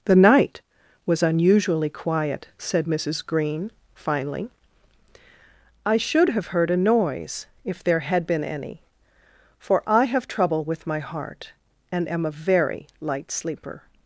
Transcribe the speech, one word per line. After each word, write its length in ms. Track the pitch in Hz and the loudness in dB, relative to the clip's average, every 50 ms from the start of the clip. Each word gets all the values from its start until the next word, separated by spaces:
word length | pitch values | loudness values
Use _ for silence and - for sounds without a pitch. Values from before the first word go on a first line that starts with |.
| _ | _
The 100 | - 190 | 6 6
night 460 | 185 185 202 254 285 170 - _ - _ _ _ _ _ _ _ _ _ | 8 8 8 8 6 4 2 _ -20 _ _ _ _ _ _ _ _ _
was 160 | - 170 156 | -2 0 2
unusually 680 | 175 160 160 165 170 180 202 214 - - 165 160 156 151 | 2 2 2 4 4 6 4 4 4 0 -2 -2 -2 -4
quiet," 560 | - - - 165 160 160 151 147 135 - - _ _ | -6 -6 -6 -4 -2 -2 -2 -2 -4 -6 -10 _ _
said 320 | _ - - - 170 156 | _ -8 -4 -2 -2 0
Missus 340 | 165 156 156 - 151 160 - | -2 -4 -4 -4 -6 -6 -8
Green, 480 | - - 160 160 151 151 151 156 185 226 _ _ _ _ _ | -6 -4 -2 -2 -2 -2 -4 -6 -8 -10 _ _ _ _ _
finally." 560 | - - 160 147 139 135 143 143 143 190 254 _ _ _ _ _ _ _ _ _ _ _ _ _ - _ _ _ _ _ _ _ _ _ _ _ _ _ | -10 -4 -4 -2 -2 -4 -6 -6 -8 -10 -10 _ _ _ _ _ _ _ _ _ _ _ _ _ -20 _ _ _ _ _ _ _ _ _ _ _ _ _
I 120 | - 220 | 0 0
should 320 | 226 - - - 311 339 294 | 0 0 0 2 2 4 4
have 260 | 233 220 175 - - | 2 -2 -4 -2 -2
heard 160 | 175 170 165 | 0 0 2
a 60 | 180 | 2
noise, 720 | 180 185 208 233 233 196 151 131 156 - - - - - _ _ _ _ | 2 2 4 4 2 2 0 -4 -6 -10 -10 -12 -14 -14 _ _ _ _
if 180 | 220 175 - | -8 -8 -4
there 180 | - 180 170 165 | 0 0 0 0
had 260 | 135 143 185 180 165 | 0 0 -2 -2 0
been 180 | 175 170 156 151 | 0 -2 -2 -2
any, 380 | - 156 143 135 131 - - _ _ _ _ _ _ _ _ _ _ _ _ _ _ _ | -6 -6 -8 -10 -12 -14 -16 _ _ _ _ _ _ _ _ _ _ _ _ _ _ _
for 260 | _ - - 196 - - | _ 0 0 0 2 2
I 180 | - 214 226 254 | 2 2 2 2
have 220 | 240 247 254 - | 2 0 -4 -4
trouble 360 | - - - 185 165 160 160 | -4 -2 0 0 0 0 -2
with 220 | 151 151 165 - - | -2 -4 -6 -6 -4
my 140 | 165 156 151 | -6 -6 -6
heart, 540 | 147 - 165 156 143 - - _ - - _ _ _ _ _ _ _ _ | -6 -8 -10 -10 -10 -10 -14 _ -20 -20 _ _ _ _ _ _ _ _
and 160 | 180 180 170 - | -4 -4 -4 -2
am 160 | 170 170 165 | -2 -4 -4
a 100 | 156 147 | -4 -6
very 520 | 151 156 190 185 180 156 - - - - _ _ _ | -4 0 2 2 2 2 0 -4 -8 -12 _ _ _
light 300 | 151 151 139 139 - - | -6 -4 -4 -6 -6 -8
sleeper." 540 | - - - 165 151 - - - - - _ _ _ _ _ | -10 -8 -6 -8 -8 -8 -12 -14 -14 -14 _ _ _ _ _